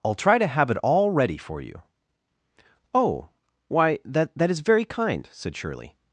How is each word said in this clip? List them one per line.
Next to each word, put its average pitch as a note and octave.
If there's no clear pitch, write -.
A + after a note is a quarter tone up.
I'll G#2+
try G#3
to G#3+
have C3+
it A2
all F#3+
ready B2+
for D#2
you."" B1+
Oh, D#3
why, D#3+
that D3+
that E3+
is E3+
very A3
kind," C#3
said -
Shirley. B1+